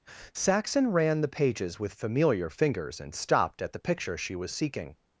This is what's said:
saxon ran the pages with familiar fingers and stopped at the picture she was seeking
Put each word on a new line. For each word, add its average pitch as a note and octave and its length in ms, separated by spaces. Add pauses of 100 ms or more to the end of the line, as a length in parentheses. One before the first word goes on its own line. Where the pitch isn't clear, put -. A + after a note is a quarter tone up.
(320)
saxon A3 580
ran D#3 300
the D3 60
pages A2+ 520
with G#2 140
familiar A2+ 560
fingers F#2+ 500
and C#2+ 140
stopped - 480
at F2+ 100
the - 80
picture E3+ 380
she - 180
was F2+ 160
seeking F#2+ 460 (240)